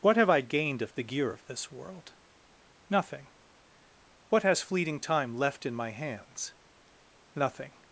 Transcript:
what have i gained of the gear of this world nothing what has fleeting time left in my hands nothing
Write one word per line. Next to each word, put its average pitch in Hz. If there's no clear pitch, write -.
what 214
have 220
i 147
gained 139
of 107
the 127
gear 131
of -
this -
world 160
nothing 143
what 220
has 190
fleeting 160
time 135
left 139
in 120
my 117
hands 113
nothing 139